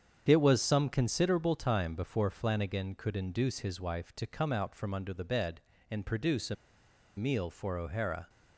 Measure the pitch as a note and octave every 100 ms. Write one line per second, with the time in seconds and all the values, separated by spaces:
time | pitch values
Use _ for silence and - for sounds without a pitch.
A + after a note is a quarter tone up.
0 | _ _ - D#3+ C#3+ C3 - C#3+ C#3+ -
1 | A#2+ - F3 F3+ E3 D#3 C3 G#2+ E2+ E2
2 | F2 A2+ G2+ - A#2 G#2+ G2+ G2 F#2+ F#2+
3 | A2 G2 F#2 F2+ C3 - G2+ F2+ F2+ E2+
4 | - - - - D#3 A2+ F#2 - G#2+ F#2+
5 | F#2+ F2+ F2 B2 F2 E2 _ _ _ G#2+
6 | - A2+ D#3+ B2+ - A2 _ _ _ _
7 | _ - B2+ B2+ F2 - G2+ F2 E2 G2
8 | G#2 E2 E2+ _ _